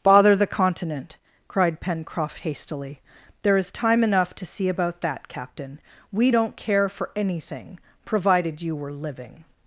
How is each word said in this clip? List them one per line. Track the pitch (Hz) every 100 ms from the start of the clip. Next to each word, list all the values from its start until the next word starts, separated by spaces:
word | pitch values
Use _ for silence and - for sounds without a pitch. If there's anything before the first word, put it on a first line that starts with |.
"Bother | 190 196 202
the | 196 202
continent," | - 185 170 165 147 170 - _ _ _
cried | - 175 160
Pencroft | - 165 156 - 151 -
hastily; | 170 147 - 143 139 143 _ - - _
"there | 208 196
is | 185
time | - 226 233
enough | 226 196 180 -
to | 175
see | - 185
about | 180 175 -
that, | 160 135 -
captain! | - 123 - 135 143 _ - _
we | 202 254
don't | 233 226 -
care | - 202 196
for | - 196 208
anything, | 202 170 - 131 - 175 _ _ -
provided | 208 185 180 165 151
you | 165 151
were | 143
living." | 143 151 135 120 - 160 _